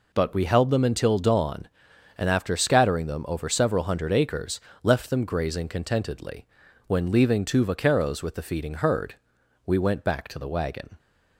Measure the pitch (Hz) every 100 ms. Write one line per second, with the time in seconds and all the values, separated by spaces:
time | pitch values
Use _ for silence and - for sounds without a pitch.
0 | _ - 90 95 85 117 127 135 127 113
1 | 117 107 107 110 76 - - _ _ -
2 | - - 92 92 - 87 - 127 120 85
3 | 78 73 - 85 78 - 120 101 85 87
4 | 80 107 147 73 - - - - 104 123
5 | - 131 107 87 80 82 82 90 82 113
6 | - - - - _ _ - _ _ 92
7 | 87 113 127 110 95 131 104 87 143 135
8 | 73 73 82 - - 82 76 80 156 67
9 | 50 - _ _ _ _ - 92 95 101
10 | - 80 - - 69 85 73 - - -
11 | _ _ _